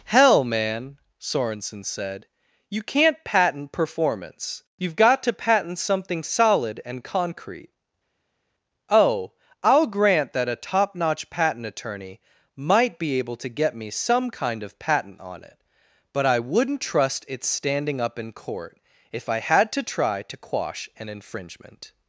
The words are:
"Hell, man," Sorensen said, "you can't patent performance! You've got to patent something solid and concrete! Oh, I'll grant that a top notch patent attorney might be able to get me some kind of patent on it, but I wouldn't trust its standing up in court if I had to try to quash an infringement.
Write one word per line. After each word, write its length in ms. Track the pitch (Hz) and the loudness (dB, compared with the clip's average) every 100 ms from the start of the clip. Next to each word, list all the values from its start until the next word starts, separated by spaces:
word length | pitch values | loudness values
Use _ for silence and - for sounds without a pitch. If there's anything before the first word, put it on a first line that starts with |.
"Hell, 380 | - 240 277 180 | 4 6 8 6
man," 540 | 123 113 110 113 135 139 _ _ | 4 0 0 -4 -8 -16 _ _
Sorensen 680 | - 143 120 107 - 104 | -4 -2 -2 -4 -8 -10
said, 400 | - - 98 98 _ _ _ _ _ | -10 -6 -6 -8 _ _ _ _ _
"you 120 | 208 | -8
can't 420 | - 277 320 - | -2 2 2 2
patent 480 | - 196 175 143 143 | 0 4 4 0 -8
performance! 920 | - 160 - 156 107 82 - - - _ _ | -4 -2 0 0 0 -8 -12 -12 -12 _ _
You've 180 | 180 | -6
got 260 | 160 220 262 | 4 6 6
to 100 | - | 0
patent 460 | 202 - 220 170 180 | -2 2 2 2 -8
something 460 | - 196 185 170 | -2 -2 -2 -6
solid 560 | - - 226 190 113 110 | -4 2 4 4 0 -6
and 200 | - 127 | -10 -10
concrete! 680 | - 190 175 165 - 82 - _ _ _ _ _ _ _ _ _ _ _ _ | -4 -2 -2 -6 -12 -14 -14 _ _ _ _ _ _ _ _ _ _ _ _
Oh, 440 | 220 170 104 92 _ _ _ | 6 6 2 -6 _ _ _
I'll 240 | 208 277 285 | 4 4 4
grant 460 | 202 208 175 131 | 2 4 4 2
that 160 | 131 123 | -2 -2
a 60 | |
top 400 | 117 - 190 196 | -4 -2 0 0
notch 340 | 180 165 151 - | 0 -2 -2 -6
patent 380 | - 160 120 113 | 0 0 0 -8
attorney 540 | - 117 101 95 95 _ _ _ | -8 -8 -8 -10 -14 _ _ _
might 440 | - 147 208 247 - | -10 2 2 2 -2
be 200 | 160 131 | -2 -2
able 180 | 117 120 | -2 -6
to 120 | 131 | -8
get 260 | 120 151 | -2 -2
me 160 | 113 110 | -2 -8
some 400 | - - 247 254 | -6 0 0 0
kind 320 | - 131 113 | -4 -4 -4
of 160 | 101 _ | -8 _
patent 420 | - 147 98 85 | 0 0 -2 -14
on 220 | 92 87 | -14 -14
it, 160 | 82 _ _ _ _ _ _ | -16 _ _ _ _ _ _
but 120 | 139 | 0
I 140 | 135 123 | 2 2
wouldn't 420 | 120 190 254 285 | 2 0 0 -4
trust 440 | - 160 135 - - | -2 0 0 -2 -10
its 220 | 131 - | -8 -6
standing 520 | - 143 143 147 135 | -4 -2 -2 -2 -2
up 180 | 120 - | -4 -4
in 120 | 113 | -12
court 480 | - - 101 85 _ _ _ _ | -12 -10 -8 -10 _ _ _ _
if 180 | - - | -10 -4
I 100 | 113 | -4
had 320 | - 165 220 | 2 4 4
to 100 | - | -2
try 400 | 254 - 123 101 | -4 -2 0 0
to 140 | - - | -6 -16
quash 520 | - 120 78 - - _ | -6 -4 -4 -8 -14 _
an 120 | 107 | -12
infringement. 840 | 104 - 110 87 - - - - _ | -12 -10 -12 -12 -16 -20 -20 -20 _